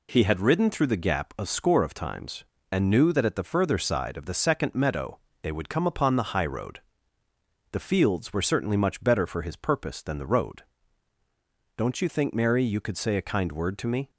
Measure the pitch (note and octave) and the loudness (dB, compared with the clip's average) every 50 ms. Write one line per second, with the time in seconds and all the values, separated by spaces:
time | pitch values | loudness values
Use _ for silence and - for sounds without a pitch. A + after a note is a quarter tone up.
0 | _ - - C#3+ G2+ F#2+ G#2 F#2 G2 A#2 D#3+ E3+ A3+ A3 - - D#3+ C3 A2+ F2 | _ 2 4 4 6 6 4 2 4 2 4 4 2 0 2 0 0 2 2 0
1 | E2 F#2 D2+ C#2 C#2+ _ - - G2 - - - - F3 F3 C3+ E2+ D2+ - - | 0 0 0 0 -4 _ -8 -8 -6 -6 -6 -2 2 4 4 4 2 2 -2 -6
2 | F2 C2 G1+ G1+ - - - - - _ _ _ _ _ F#2+ F#2+ G2 F#2+ G#2 A#2 | -6 -6 -6 -8 -12 -12 -14 -16 -18 _ _ _ _ _ -2 0 2 4 6 6
3 | D3+ E3+ E3 D3 A2+ A2 - - F2+ - - E3+ F#3 D#3 A#2 E2+ - - D#2+ C2+ | 4 4 4 2 0 0 -2 -2 -6 -2 0 0 0 2 0 -2 0 -2 -2 -2
4 | B1 A#1 C2 D2 D2 E2+ F2+ - - E3 D#3 - D#3 - - B2 C#3 C#3 G2 D2 | -2 -4 -8 -8 -8 -6 -6 -2 0 0 0 0 -2 -2 0 0 0 0 0 -2
5 | C2 - - _ _ _ _ _ - D#2+ D#2 D#2 D#2+ - - D#3+ F3 F3 - - | -6 -6 -10 _ _ _ _ _ -8 -6 -6 -6 -6 -4 -2 0 0 0 0 2
6 | C#3+ C3+ C3 B2+ G#2+ - - F#2+ E2+ D2 C2 A1 G1+ - - - _ _ _ _ | 2 2 2 0 -2 0 -2 -2 -2 0 -4 -6 -10 -10 -14 -18 _ _ _ _
7 | _ _ _ _ _ _ _ _ _ _ _ _ _ _ - G2 - - F#3+ G3 | _ _ _ _ _ _ _ _ _ _ _ _ _ _ -8 -8 -2 0 2 4
8 | D#3 G#2+ F#2 E2+ - - - G2+ F2+ - E3 C3+ - G#2 G#2 G2+ G2+ F#2+ - - | 4 4 2 0 -6 -4 -4 -2 0 2 0 0 0 0 2 2 2 0 -2 0
9 | - - - G2+ F2+ - - F2 D#2+ E2 D#2 _ - - D3 - - D2+ C#2 - | 2 2 2 2 2 -2 -2 -6 -6 -6 -10 _ -2 -2 -2 -2 -2 -10 -10 -8
10 | - D#2+ D#2 C#2+ C#2 C2+ A2+ A#2+ D2+ G1+ G1+ - - _ _ _ _ _ _ _ | -8 -6 -6 -6 -2 0 0 0 0 -2 -10 -18 -20 _ _ _ _ _ _ _
11 | _ _ _ _ _ _ _ _ _ _ _ _ _ _ _ - A2 B2+ B2+ - | _ _ _ _ _ _ _ _ _ _ _ _ _ _ _ -2 -2 -2 0 -2
12 | F#3+ E3+ - D#3 C#3+ - - A#2 A#2 A#2 A#2 B2+ C3 A#2 G2+ G#2 - - F#2 - | -4 -2 0 0 0 0 0 0 2 2 4 2 2 2 0 -2 -4 -4 -8 -4
13 | - A2+ G#2 G2 - - - G2+ F#2 E2 C#2+ D#2 E2 F2+ G2 - - A#2 A#2+ C3 | -2 0 0 0 -2 -2 -2 0 0 0 -2 -2 -4 -4 -4 -4 -4 -2 -2 -2
14 | C#3 _ _ | -4 _ _